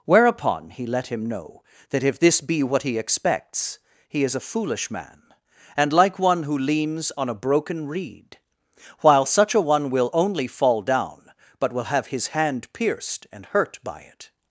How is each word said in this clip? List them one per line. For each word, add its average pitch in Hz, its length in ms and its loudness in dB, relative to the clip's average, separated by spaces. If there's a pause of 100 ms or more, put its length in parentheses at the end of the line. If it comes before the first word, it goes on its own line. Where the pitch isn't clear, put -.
Whereupon 147 640 2
he 127 140 -8
let 123 220 -4
him 113 200 -6
know, 98 340 -8 (300)
that 131 120 -2
if 139 160 0
this 170 220 4
be 156 220 -2
what 131 200 0
he 123 140 -4
expects, - 800 -4 (320)
he 147 140 0
is 127 100 0
a 135 60 -2
foolish 165 500 -6
man, 73 320 -12 (560)
and 147 160 2
like 185 240 6
one 180 260 2
who 147 140 -2
leans 156 580 -2
on 131 140 -4
a 117 60 -4
broken 151 520 -2
reed; 139 500 -10 (640)
while 139 240 8
such 202 280 2
a 220 80 4
one 147 300 2
will 127 200 2
only 170 360 0
fall 120 340 0
down, 101 500 -4 (280)
but 131 120 0
will 120 140 -4
have 131 220 -2
his 123 200 -6
hand 147 460 -2
pierced - 580 -6
and 104 160 -18
hurt - 360 -2
by 78 180 -12
it. - 300 -20 (180)